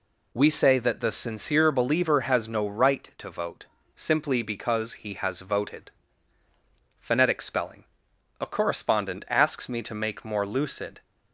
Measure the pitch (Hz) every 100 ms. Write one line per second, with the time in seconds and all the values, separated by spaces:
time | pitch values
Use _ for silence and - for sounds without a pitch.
0 | _ _ _ 113 151 - 139 131 120 -
1 | 117 - 120 110 - 151 160 135 123 165
2 | 165 143 123 127 113 113 104 104 135 139
3 | - - 98 87 85 - - _ _ -
4 | - 156 147 127 110 101 - 113 113 -
5 | 107 95 95 90 92 104 104 87 - _
6 | _ _ _ _ _ _ _ _ _ _
7 | - 117 127 104 - 95 90 92 _ _
8 | _ _ _ _ - - 214 143 - 107
9 | 95 92 - 120 151 - - 120 110 107
10 | 110 104 110 107 101 120 147 - 87 -
11 | _ _ _